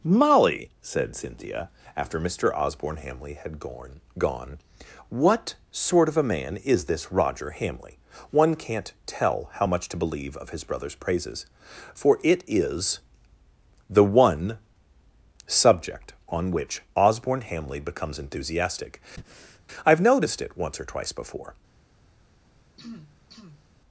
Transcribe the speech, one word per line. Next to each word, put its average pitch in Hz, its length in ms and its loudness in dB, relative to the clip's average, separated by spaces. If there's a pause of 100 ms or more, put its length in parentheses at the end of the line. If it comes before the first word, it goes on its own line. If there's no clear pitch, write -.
"Molly," 165 680 4 (100)
said 60 340 -4
Cynthia, 57 540 -10 (260)
after 78 240 -6
Mister 90 360 -2
Osborne 76 420 -4
Hamley 71 380 -14
had 78 260 -14
gone 64 400 -14 (180)
gone, 65 400 -4 (520)
"what 170 460 2 (160)
sort 170 360 4
of 147 80 -4
a 160 60 2
man 85 340 -2
is 123 300 0
this 80 260 -4
Roger 71 380 0
Hamley? 69 480 -8 (320)
One 156 260 4
can't 110 380 -8 (120)
tell - 500 -2
how 101 100 0
much 90 240 -2
to - 80 -8
believe 76 400 -4
of - 140 -14
his 80 120 -10
brother's 69 320 -8
praises; 85 520 -6 (500)
for - 260 4
it 160 240 4
is 85 520 -2 (920)
the 101 160 8
one 101 540 4 (880)
subject - 680 2 (160)
on 87 220 -2
which 78 320 -4 (120)
Osborne 110 460 2
Hamley 76 380 -8
becomes 73 400 -8
enthusiastic. 80 840 -6 (840)
I've 160 160 6
noticed 233 400 2
it - 160 -10
once 82 220 -6
or 67 60 -8
twice - 280 -8
before." - 440 -12 (2250)